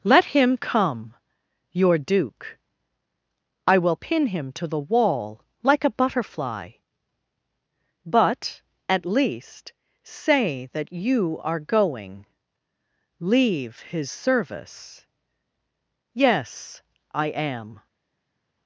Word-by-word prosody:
Let 270 - +8
him 260 -3 +4
come, 145 - -1 0.6
your 180 -2 +4
duke! 155 - -2 1.1
I 190 +1 +8
will 175 -2 +2
pin 310 - 0
him 155 - -6
to 170 - -6
the 155 -1 -4
wall 145 - 0 0.2
like 280 +3 +4
a 285 - +3
butterfly!" 255 0 -3 1.3
"But, - - +1 0.3
at 190 -1 +1
least, 245 +10 -2 0.3
say 195 - 0
that 155 +2 -6
you 180 -4 -1
are 165 +1 -2
going 125 - -1 0.9
leave 180 - +1
his 155 -7 -6
service!" 260 -2 -4 1.1
"Yes, 235 - 0 0.3
I 150 0 -1
am." 120 -8 -6
180 Hz, 95 wpm, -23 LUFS, 145-240 Hz, 1.3 s, Let